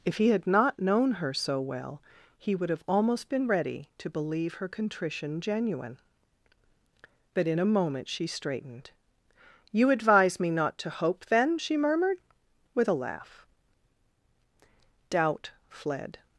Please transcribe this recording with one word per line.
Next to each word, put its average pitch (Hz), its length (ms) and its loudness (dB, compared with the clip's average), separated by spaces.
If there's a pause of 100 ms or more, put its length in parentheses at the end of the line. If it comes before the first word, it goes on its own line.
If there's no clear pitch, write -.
If - 140 -2
he 214 120 4
had 202 180 2
not 214 340 2
known 220 320 2
her 170 200 -4
so 139 280 -2
well 135 400 -8 (360)
he 202 180 -2
would 180 140 -4
have 160 180 -2
almost 220 420 2
been 269 180 0
ready 143 400 0 (120)
to 165 100 -8
believe 160 460 -4
her 190 120 -6
contrition 165 720 -6
genuine. 175 600 -4 (1400)
But 175 120 2
in 165 120 0
a 202 140 2
moment 160 340 0
she - 180 -6
straightened. 135 640 -8 (840)
"You 247 200 4
advise 214 480 6
me 175 100 0
not 160 300 0
to 175 100 -8
hope, 170 380 -2
then?" 269 320 2
she 311 180 -4
murmured 330 440 0 (540)
with 233 140 2
a 160 120 2
laugh. 95 460 -10 (1600)
Doubt 160 420 0 (160)
fled. - 520 -8 (200)